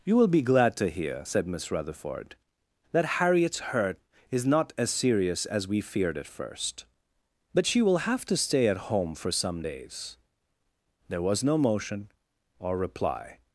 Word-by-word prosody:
"You 205 Hz, +3 st, +3 dB
will 240 Hz, -1 st, +8 dB
be 170 Hz, -4 st, +5 dB
glad 125 Hz, -3 st, +5 dB
to 100 Hz, -3 st, +1 dB
hear," 80 Hz, -, -6 dB
said -, -, -1 dB
Miss 85 Hz, -3 st, -6 dB
Rutherford, -, -, -7 dB, 0.6 s
"that 165 Hz, 0 st, +2 dB
Harriet's 175 Hz, -2 st, +3 dB
hurt -, -, -2 dB, 0.3 s
is 125 Hz, 0 st, -1 dB
not 155 Hz, +3 st, +3 dB
as 120 Hz, -3 st, +1 dB
serious 95 Hz, -9 st, +1 dB
as 100 Hz, -2 st, -3 dB
we 105 Hz, +1 st, 0 dB
feared 90 Hz, -6 st, -2 dB
at 70 Hz, -, -8 dB
first. -, -, -7 dB, 0.7 s
But 180 Hz, +1 st, +3 dB
she 240 Hz, +5 st, +4 dB
will 185 Hz, -5 st, +4 dB
have 250 Hz, +3 st, -1 dB
to 195 Hz, -5 st, 0 dB
stay 135 Hz, -7 st, +3 dB
at 95 Hz, -2 st, -2 dB
home 90 Hz, -6 st, -1 dB
for 85 Hz, +3 st, -5 dB
some 85 Hz, -3 st, -1 dB
days." 80 Hz, -, -9 dB, 0.9 s
There 85 Hz, -, -5 dB
was 100 Hz, +5 st, +1 dB
no 150 Hz, +3 st, +3 dB
motion, 105 Hz, -5 st, -1 dB, 0.5 s
or 90 Hz, 0 st, -3 dB
reply. 95 Hz, -1 st, -4 dB
110 Hz, 170 wpm, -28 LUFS, -, 0.9 s, will